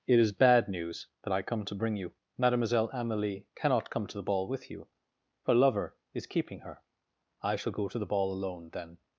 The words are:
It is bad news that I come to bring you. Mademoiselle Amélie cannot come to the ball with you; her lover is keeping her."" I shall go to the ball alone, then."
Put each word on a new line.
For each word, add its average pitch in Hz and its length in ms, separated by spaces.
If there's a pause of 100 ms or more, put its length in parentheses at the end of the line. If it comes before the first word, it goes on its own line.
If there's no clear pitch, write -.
It 123 120
is 110 120
bad 123 360
news 85 400 (160)
that 101 80
I 98 120
come 110 220
to 107 100
bring 110 200
you. 92 180 (240)
Mademoiselle 120 520
Amélie 107 640
cannot 131 360
come 107 160
to - 100
the 101 60
ball 95 260
with 131 220
you; 87 180 (580)
her 127 80
lover 117 420 (180)
is 117 120
keeping - 340
her."" - 220 (600)
I 104 140
shall 101 160
go 101 160
to 120 100
the 104 80
ball 98 260
alone, 92 400
then." 87 260 (200)